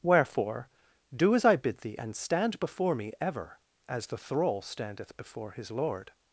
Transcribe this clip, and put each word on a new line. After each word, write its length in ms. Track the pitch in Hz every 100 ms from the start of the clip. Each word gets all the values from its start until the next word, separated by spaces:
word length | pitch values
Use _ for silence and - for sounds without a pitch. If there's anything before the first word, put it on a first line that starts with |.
Wherefore, 640 | 175 175 135 - 104 113 131 _ _ _ _
do 200 | 123 190
as 100 | 240
I 100 | 233
bid 240 | 170 127 -
thee, 180 | 113 107
and 180 | 110
stand 440 | - - 170 226 -
before 360 | 165 - 185
me 180 | 131 104 -
ever 400 | 170 135 78 - _ _ -
as 200 | 127 -
the 100 | 113
thrall 440 | - 139 175 101
standeth 540 | - - 107 101 104 -
before 340 | - 117 107
his 200 | - 104
lord." 400 | 113 151 95 98 _ _